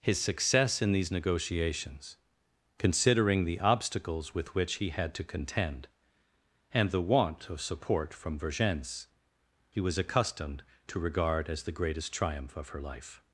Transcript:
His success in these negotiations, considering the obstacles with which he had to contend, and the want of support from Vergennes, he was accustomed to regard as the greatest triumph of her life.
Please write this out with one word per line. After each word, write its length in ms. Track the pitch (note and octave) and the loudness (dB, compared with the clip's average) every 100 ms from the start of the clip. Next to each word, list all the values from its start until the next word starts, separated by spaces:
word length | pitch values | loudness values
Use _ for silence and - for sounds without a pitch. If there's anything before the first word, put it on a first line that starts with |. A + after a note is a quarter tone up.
His 180 | - G2 | 0 0
success 640 | - F2+ - C3 C3 - | -2 -2 2 4 4 2
in 100 | G#2 | 2
these 180 | G2 F2 | 2 2
negotiations, 1040 | F#2 F2 F2 - F2 E2 - - C#2 - - _ _ _ _ _ _ | 0 2 0 0 0 0 -2 -8 -12 -16 -18 _ _ _ _ _ _
considering 680 | G2 E2 B2+ A#2 G#2 G2 | 2 4 6 6 6 4
the 140 | E2+ F2 | 2 2
obstacles 760 | G2+ A2+ - F#2+ - D#2+ D#2 | 4 2 0 -6 -4 -6 -4
with 220 | E2+ - | -6 -2
which 200 | F#2+ F2 | 0 0
he 140 | - F#2+ | -2 -4
had 240 | D2+ E2+ | -2 -4
to 100 | - | -4
contend, 640 | - - D2 - E2 C#2 - _ _ _ _ _ _ _ _ | -6 -6 -2 -2 -2 -4 -12 _ _ _ _ _ _ _ _
and 160 | B2 G2 | 2 2
the 120 | F#2 | 2
want 480 | F2 C3 F#2 E2 - | 4 4 4 -2 -10
of 120 | D#2+ | -8
support 520 | - E2 - F2+ D#2 | -6 -6 0 0 0
from 260 | - E2 D2+ | -6 -6 -4
Vergennes, 680 | E2 D2 G#2+ D#2+ C#2+ - - _ _ _ _ _ _ | -4 0 2 0 -6 -12 -14 _ _ _ _ _ _
he 100 | - | -2
was 200 | F#2 E2+ | 0 0
accustomed 640 | F2+ B2+ A2 - D2 C#2 - _ - | 2 2 0 -4 -8 -8 -12 _ -8
to 120 | F#2 | -4
regard 500 | E2+ E2+ E2 D#2+ D#2+ | 0 2 2 2 0
as 140 | D#2 | -4
the 80 | - | -6
greatest 400 | E2+ E2 D#2 - | -2 -2 -2 -6
triumph 460 | - F2 D2 C#2 - | -2 -2 -2 -8 -10
of 120 | D2 | -10
her 120 | D2 | -8
life. 420 | C#2 B1+ - - _ | -8 -10 -14 -20 _